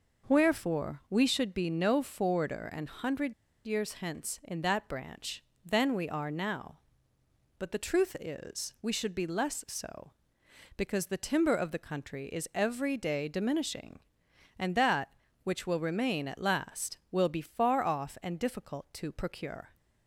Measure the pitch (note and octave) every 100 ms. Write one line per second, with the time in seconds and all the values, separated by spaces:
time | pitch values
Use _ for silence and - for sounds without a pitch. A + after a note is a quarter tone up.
0 | _ _ - C#4+ D#4+ D4+ E3+ D#3 - C#3+
1 | _ G#3 C4 - A#3 F#3+ F3 E3 F#3+ C#4
2 | C4 - F#3 F3+ D3+ - - - D3+ -
3 | B3+ C4+ C#4+ A3+ _ _ A3 G#3+ G#3 -
4 | F3+ D#3 - - - E3+ F3+ G#3 - C3
5 | D3+ - - - _ _ F3 A3 C#4 A3
6 | E3 D3+ D3 D3+ G3+ F3+ - - _ _
7 | _ _ _ _ _ _ F#3 G#3+ - F4
8 | F#4 - E3 D3 - - - _ A3+ A3+
9 | A3 F3+ E3+ F3 C#4+ - - - - -
10 | - _ _ _ _ - - - G3 G3+
11 | F3+ F#3+ - D4+ D#4+ A3+ F3 E3 - D3
12 | - C#3 C3+ E3 - F#3+ G#3+ A#3+ C#4 C4+
13 | E3 D3 D3+ F#3 G#3+ D#4 - - - -
14 | _ _ _ _ - - F#3 F#3 B3+ D3+
15 | C3+ _ _ _ - F3+ - E3+ D#3+ F3+
16 | B3+ E3 C#3 - G3 F3+ - - - -
17 | _ F3+ F3+ D#3 - - A#3 C4+ E3+ D3
18 | C#3+ - F#3 F3 B3 - - C#3+ - -
19 | D#3 - F#3 - C#3+ - - _ _ _